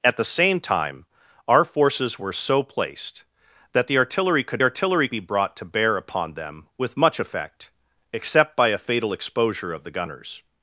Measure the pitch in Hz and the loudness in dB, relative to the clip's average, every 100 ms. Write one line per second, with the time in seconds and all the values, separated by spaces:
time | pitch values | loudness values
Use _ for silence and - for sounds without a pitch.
0 | 123 120 110 - 185 180 - 90 76 67 | 2 2 -2 2 2 0 0 -2 -2 -8
1 | - _ _ _ - 127 165 151 143 - | -20 _ _ _ 4 4 4 2 2 2
2 | 123 - 98 90 - 139 135 - 78 73 | -4 -4 -6 -6 0 0 0 -4 -4 -6
3 | - - _ _ _ _ _ 123 123 135 | -16 -16 _ _ _ _ _ 0 2 2
4 | 127 - 185 156 127 - 131 - 190 180 | 2 0 2 0 0 0 0 2 0 2
5 | 135 113 90 101 98 - 87 110 113 98 | 0 -4 -2 0 0 -4 -6 0 0 0
6 | - 95 82 80 76 78 78 - 127 - | -4 -4 -4 -6 -10 -12 -20 -8 -6 2
7 | 156 - 110 90 73 _ - _ _ _ | 0 2 -6 -6 -8 _ -20 _ _ _
8 | _ 113 - 160 151 - 120 101 - 120 | _ -6 2 2 2 2 0 0 -2 -2
9 | 110 92 - - 113 101 90 80 78 90 | -2 -4 -4 0 0 -2 -6 -8 -8 -8
10 | 85 65 - - _ _ | -6 -10 -16 -18 _ _